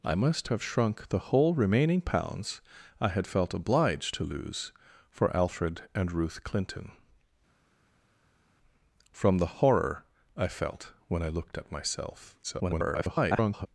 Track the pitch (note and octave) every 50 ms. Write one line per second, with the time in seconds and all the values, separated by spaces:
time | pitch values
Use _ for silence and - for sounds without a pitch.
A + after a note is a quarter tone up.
0 | - - D#2 F#2 A#2+ D3+ D#3+ - - - A#2+ G2+ - - - B2+ A#2 A2 G#2+ -
1 | - - - - - - - C3 D3+ E3 F3 D3 A2 F#2+ G2+ A#2+ D3 D#3+ F3 F#3
2 | - - - F2 E2 D#2 - - G2+ - - - _ - - - - - _ -
3 | - G#2 F2+ G2+ F#2 - - G2 F2+ - - F2+ E2 - A#2+ D#3 E3 A2+ D#2 C#2
4 | - - - - - D#2 D2 C#2+ - C#2+ - - - - _ _ - - - -
5 | _ _ _ - A2 - - F2+ F2+ F2+ - - F2 E2 E2 - - - _ G#2+
6 | F#2 E2+ E2+ E2 E2 E2 - - _ - - G#2 F#2 - - F2+ F2+ - - -
7 | _ _ - _ _ _ _ _ _ _ _ _ _ _ _ _ _ _ _ _
8 | _ _ _ _ _ _ _ _ _ _ _ _ _ _ _ _ _ _ _ _
9 | _ _ _ - - G2+ F#2+ F#2 F2 D#2+ - - - C3+ B2 F2 - C#2 D2+ -
10 | _ _ _ _ _ _ _ - - F2+ - - - C#2+ - - - - - _
11 | _ _ F2+ E2+ E2+ D#2+ D#2 E2+ D#2+ - - - - - - C#2+ - - - -
12 | - - - - - - - _ - - - - F#2 F2+ E2+ E2 F2 - - -
13 | - - - - C3+ A#2+ - - A2+ G#2 G#2 - - -